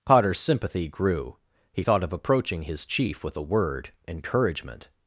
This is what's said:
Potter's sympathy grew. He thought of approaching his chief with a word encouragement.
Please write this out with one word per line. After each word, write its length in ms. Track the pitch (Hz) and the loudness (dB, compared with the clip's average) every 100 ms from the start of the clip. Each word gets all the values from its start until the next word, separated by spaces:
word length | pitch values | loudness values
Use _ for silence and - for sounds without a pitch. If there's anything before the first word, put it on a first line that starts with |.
Potter's 340 | - 131 101 92 | 8 6 6 2
sympathy 480 | - 143 101 92 80 | 0 0 0 -4 -4
grew. 500 | - 95 82 62 - _ _ _ | 0 0 0 -4 -14 _ _ _
He 100 | - | -4
thought 240 | 92 101 | 2 2
of 100 | 85 | 2
approaching 500 | 87 - 135 - 85 | -4 0 0 0 -6
his 220 | 76 78 - | -6 -6 -4
chief 380 | - 113 - | -2 -2 -4
with 120 | 78 78 | -8 -8
a 60 | |
word 480 | 76 107 85 67 - _ - | -2 0 0 -4 -10 _ -12
encouragement. 840 | 82 - 123 113 78 67 58 - _ | -10 -2 0 0 -2 -10 -16 -20 _